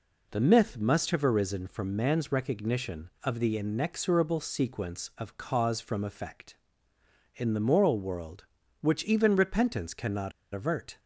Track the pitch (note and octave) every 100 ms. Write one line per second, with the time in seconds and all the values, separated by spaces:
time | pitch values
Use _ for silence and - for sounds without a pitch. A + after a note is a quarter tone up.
0 | _ _ _ G#2 C3 A#3 - A2+ G#2+ D#3+
1 | - E3 C#3+ A2 F#2+ F#2+ F#2 - G2 G2+
2 | B2 D#3+ C#3+ C3+ C3 G#2 G#2+ B2 - D#2+
3 | E2 _ - A#2 A#2 G#2+ G#2 G#2+ E3+ -
4 | - E3+ D#3+ E3 - - B2+ - F2 F2
5 | - - A2+ - - B2+ A#2 A2+ - G#2
6 | G2+ - G2 - - - _ _ _ _
7 | _ _ _ - A#2 G#2+ A2 E3+ F#3+ A2
8 | F#2+ F2+ D#2+ F#2 _ _ _ _ D3 D#3+
9 | G3 A3 A3 F#3+ F#3+ G#3 A#3+ A#2+ E2 -
10 | A#2 G2+ F#2+ - _ G2 B2+ D#3 - -